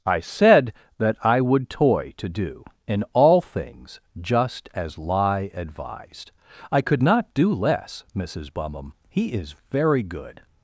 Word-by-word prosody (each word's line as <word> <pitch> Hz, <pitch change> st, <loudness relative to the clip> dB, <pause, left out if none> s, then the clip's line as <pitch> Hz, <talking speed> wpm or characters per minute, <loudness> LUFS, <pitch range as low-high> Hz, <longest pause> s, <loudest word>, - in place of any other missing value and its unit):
"I -, -, +1 dB
said 205 Hz, -, +5 dB, 0.2 s
that 110 Hz, 0 st, 0 dB
I 115 Hz, +3 st, +4 dB
would 130 Hz, 0 st, +1 dB
toy -, -, +1 dB
to -, -, -7 dB
do -, -, -7 dB, 0.2 s
in 105 Hz, 0 st, -2 dB
all 175 Hz, +4 st, +7 dB
things 65 Hz, -, -11 dB, 0.2 s
just 120 Hz, +7 st, -2 dB
as 85 Hz, -5 st, -8 dB
lie 95 Hz, +4 st, -1 dB
advised. 80 Hz, -4 st, -12 dB, 0.4 s
I 140 Hz, -, +3 dB
could 140 Hz, -2 st, 0 dB
not 225 Hz, -, +2 dB
do 160 Hz, +9 st, +2 dB
less, 195 Hz, -, -2 dB
Missus 75 Hz, -3 st, -8 dB
Bumham; 75 Hz, 0 st, -10 dB
he 210 Hz, +4 st, -3 dB
is 75 Hz, -8 st, -7 dB, 0.2 s
very 140 Hz, -2 st, +2 dB
good. 90 Hz, -2 st, -13 dB
110 Hz, 145 wpm, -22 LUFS, 85-145 Hz, 0.4 s, all